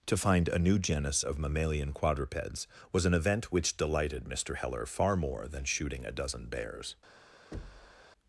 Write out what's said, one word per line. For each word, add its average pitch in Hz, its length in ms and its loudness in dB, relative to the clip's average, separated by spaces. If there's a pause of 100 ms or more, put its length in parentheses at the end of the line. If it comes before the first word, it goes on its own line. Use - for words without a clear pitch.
To 104 100 4
find 90 320 4
a - 100 2
new 90 180 6
genus 76 460 0
of 69 160 -2
mammalian 76 540 0
quadrupeds 73 760 -2 (240)
was 90 140 2
an 87 80 6
event 101 380 2
which 87 260 0
delighted 76 500 0
Mister 65 280 -4
Heller 62 300 -4
far 98 300 2
more 65 300 -2
than 67 200 -8
shooting 67 380 -4
a 52 80 -6
dozen 64 340 -6
bears. 58 500 -8 (1300)